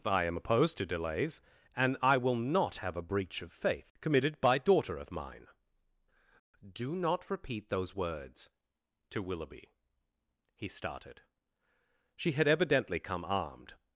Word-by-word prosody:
I 95 -4 +3
am 85 0 -2
opposed 135 - +3
to - - -2
delays, 80 -3 -2 0.3
and 130 +1 +3
I 130 +1 +7
will 125 0 +2
not 145 +11 +1
have 90 -3 -6
a - - -3
breach 95 +1 -3
of - - -13
faith - - -2
committed 150 0 +2
by 125 +2 +6
daughter 190 +7 +4
of - - -12
mine." - - -10 1.3
"Do 125 - -4
not 180 +1 -1
repeat 120 - -6
those 95 0 -3
words," 85 -4 -6 0.6
to 105 - -4
Willoughby. 90 -3 -9 0.8
He - - -7
started. - - -9 0.9
She 170 - 0
had 155 +2 +3
evidently 150 -5 +4
come 90 -3 -6
armed. 80 -10 -4
120 Hz, 140 wpm, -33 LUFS, 90-150 Hz, 1.3 s, I